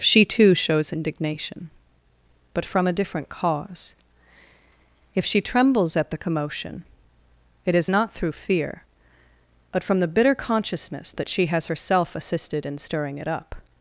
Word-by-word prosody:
She 215 -2 +9
too 205 -3 +7
shows 155 -2 +2
indignation; 160 +1 -5 0.8
but - - -3
from 185 -2 +1
a 180 - +1
different 175 -6 -4
cause. 170 +2 -3 1.2
If 185 - -1
she 205 - +4
trembles 245 -7 +3
at 155 -2 0
the 160 - -6
commotion, 150 -3 -5 0.8
it 180 - +1
is 175 +1 +3
not 200 +3 +1
through 165 -4 -3
fear; 175 -1 -3 0.9
but - - -2
from 195 -1 +1
the 175 - +2
bitter 230 +11 +4
consciousness 225 -4 -3
that - - -6
she 185 -4 +2
has 165 0 0
herself 175 +2 +2
assisted 155 -3 -1
in 145 - -7
stirring 145 -2 -3
it 150 +1 -10
up. 160 0 -6
175 Hz, 150 wpm, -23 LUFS, 155-195 Hz, 1.2 s, She